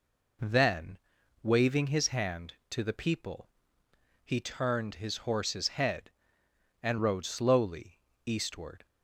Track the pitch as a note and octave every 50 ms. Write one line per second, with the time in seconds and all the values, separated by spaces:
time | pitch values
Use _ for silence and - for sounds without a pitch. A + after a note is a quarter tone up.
0 | _ _ _ _ _ _ _ _ A2 G#2+ A2 B2+ C3+ A#2+ F#2 D#2+ E2+ F#2 F#2+ -
1 | _ _ _ _ _ _ _ _ - A2 A2+ A#2+ B2+ B2+ C3+ D3 C#3+ C3+ D3 D#3
2 | C#3+ - C3 B2+ G#2+ F#2 E2+ E2+ E2+ E2 - _ _ _ - - G#2+ A2 - -
3 | - E3 E3 - - G2 E2+ F#2 - _ _ _ _ _ _ _ _ _ _ _
4 | _ _ _ _ _ - C3 A#2+ - - - - C3 B2 A#2+ A#2 A2+ G#2 G2+ -
5 | G#2+ G#2+ G2+ - - A#2+ A2+ G#2+ G2 - - G2 F2+ - - - D3+ A#2 F2+ -
6 | _ - _ _ _ _ _ _ _ _ _ _ _ _ _ _ - A2+ A#2+ A2
7 | A2 G#2+ G2 F#2 F2+ - - - A#2+ A#2+ C3 B2+ A2+ F#2+ E2 - - - _ _
8 | _ _ _ _ _ A#2+ A2+ G#2 - - - - E2 - - - - _ _ _